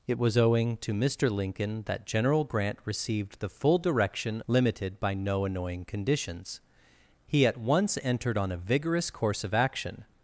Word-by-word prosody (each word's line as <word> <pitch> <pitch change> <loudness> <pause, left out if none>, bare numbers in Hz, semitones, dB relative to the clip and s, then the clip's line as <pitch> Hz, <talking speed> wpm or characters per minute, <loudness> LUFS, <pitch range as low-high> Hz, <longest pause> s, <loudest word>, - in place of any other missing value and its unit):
It 125 -1 0
was 120 -1 +2
owing 115 0 +4
to 110 0 -4
Mister 135 +5 +1
Lincoln 100 +1 -4
that 105 +1 -5
General 135 +9 +3
Grant 105 -7 -2
received 105 -1 -3
the 105 - -5
full 150 - +3
direction 120 -10 0
limited 115 -5 +1
by 100 -3 0
no 100 0 -1
annoying 90 -1 -5
conditions. 100 - -3 0.7
He 140 -3 +5
at 115 +1 +1
once 150 - +2
entered 125 -2 -1
on 100 -2 -1
a 90 - -5
vigorous 145 - 0
course 105 -1 -2
of 105 - -4
action. 130 +1 0
110 Hz, 165 wpm, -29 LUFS, 100-130 Hz, 0.7 s, He